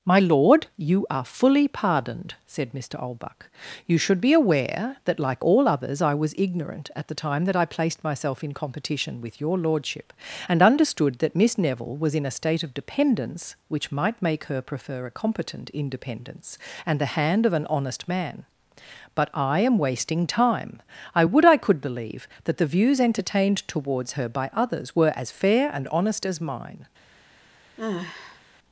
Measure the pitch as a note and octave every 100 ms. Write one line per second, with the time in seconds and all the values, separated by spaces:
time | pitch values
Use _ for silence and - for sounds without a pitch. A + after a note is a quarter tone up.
0 | - F#3+ F#3 D3 D#3+ D#4+ - - D3+ F#3+
1 | - C3+ B2 - C4 C#4 C#4+ - G3+ D3+
2 | A#2+ A#2 - - _ - B2 C3 - -
3 | B2+ A#2+ - _ - - - - - E3
4 | - F#3 A#3+ D#4+ A#3 D3 B2 - A#3 C#4
5 | - E3 C3+ B2 - A3 C4+ C#3+ B2+ C#3+
6 | D#3+ D3 D#3 - G3 E3+ C#3+ - C#3+ -
7 | - D3 D#3 C#3+ F#3 F#3 E3 - E3 -
8 | D#3+ C#3 D3 C3 D3 C#3 C#3+ C#3+ - D3
9 | - B2 A#2 - D3+ F#3 D#3+ D#3 - -
10 | - - - - - E3+ F#3+ D4 D4+ -
11 | C#3+ B2 D3+ E3+ A3+ - D#3+ B2 A#2+ C#3+
12 | D#3+ D3+ C#3 - D#3+ D#3+ D3 B2+ - -
13 | D4 F#3+ A#2+ E3+ - - _ D3+ - C#3+
14 | F3 A3+ E3+ D#3 - C3+ - C3+ - B2+
15 | B2+ - A3 A3 - - C3+ - C#3+ B2
16 | - A2+ A2+ - - - - - - D3+
17 | C3+ - D3 G3 A3+ E3 D3+ D3+ C3+ -
18 | - F3+ D3+ - - _ _ - - -
19 | - - D3+ D#3 C3+ D#3 A#3+ A3+ C3+ -
20 | - E3 F3 - B3 E3+ - - _ -
21 | - F3 E3 B3 E4+ D4+ - D#3 C3+ A#2+
22 | A2+ - - - - D3+ D#3 E3+ A#3 C4+
23 | A#3+ G#3+ F#3 G3+ G3 G3+ - D#3 C#3 C3
24 | A#2+ D3 A#2+ B2 C3 - A#3+ D#3 - E3+
25 | D#3 - B2+ - F#3+ A3+ C#4+ C#3+ C3 D#3+
26 | G#3 G#3+ F#3+ D#3+ D#3+ A#2+ - - - _
27 | _ _ _ _ _ _ _ - A3 F3
28 | F3 - - - _ _ _